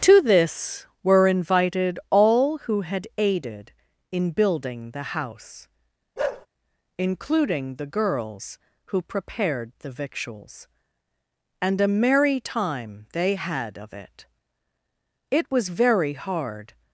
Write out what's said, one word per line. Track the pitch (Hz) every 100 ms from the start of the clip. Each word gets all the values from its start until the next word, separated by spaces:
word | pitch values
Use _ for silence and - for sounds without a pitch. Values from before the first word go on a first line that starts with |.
To | - 392
this | 269 190 165 - - - - _
were | 185 190 190
invited | 185 170 185 180 185 185 180 -
all | 202 214 233 277 311
who | - 208
had | 165 190 180 -
aided | 208 190 131 107 104 _ _ _ _
in | 180 180
building | 160 208 160 127 120 117
the | 131 139
house, | 165 127 - - - - _ _ _ _ - - - _ _ _ _ _ -
including | 185 185 - 320 277 156 131 131
the | 143
girls | 202 214 139 110 101 - - _ _ -
who | 190
prepared | - 202 - - 190 131 117 _
the | 139
victuals; | 127 139 - - 107 104 - - _ _ _ _ _ _ _ _ _
and | 185 196
a | 202
merry | 202 240 277 285 269
time | - 233 185 135 113 101 110
they | 165 185 196
had | 160 147 113 98
of | 104
it. | 101 92 - - _ _ _ _ _ _ _ _ _ _
It | 294 -
was | 262 185
very | 175 247 214 147
hard | 139 190 180 127 107 104 _ _